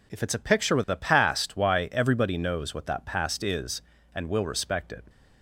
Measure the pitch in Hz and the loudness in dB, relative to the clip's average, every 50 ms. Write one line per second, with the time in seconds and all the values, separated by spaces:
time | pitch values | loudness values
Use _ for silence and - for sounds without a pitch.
0 | _ _ - - 120 104 - 107 - - 214 214 - - 170 131 104 - 92 - | _ _ -6 -6 -4 -4 -4 -6 2 2 2 2 2 0 0 0 2 0 -4 -4
1 | - - 160 143 113 82 - - - - - 95 98 98 92 90 87 - - 123 | 2 4 4 6 6 4 2 -2 -6 -6 -2 2 2 4 4 2 2 0 0 0
2 | 123 131 127 117 113 95 90 85 85 90 87 82 71 - - 82 - - 76 - | 2 2 4 2 2 0 2 0 0 0 0 -2 -4 -4 -6 -8 -4 -4 -6 -6
3 | - - - 95 82 78 - - - 101 92 78 64 62 - - _ _ _ _ | -6 -4 -4 -2 -2 -2 -4 -2 -2 -2 -2 -2 -4 -6 -8 -10 _ _ _ _
4 | _ _ _ 95 87 80 92 110 101 82 64 - - - 98 87 - - - 57 | _ _ _ -6 -4 -2 0 0 0 0 -4 -4 -2 -2 -2 -4 -4 -8 -14 -14
5 | - - _ _ _ _ - _ | -14 -20 _ _ _ _ -20 _